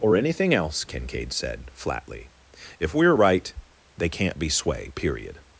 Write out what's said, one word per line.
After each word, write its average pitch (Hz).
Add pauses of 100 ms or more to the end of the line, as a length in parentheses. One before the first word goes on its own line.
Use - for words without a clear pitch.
"Or 87
anything 165
else," 80
Kincaid 62
said, 60
flatly. - (480)
"If 85
we're 165
right 98 (440)
they 85
can't 90
be 80
sway, 64
period." 57 (200)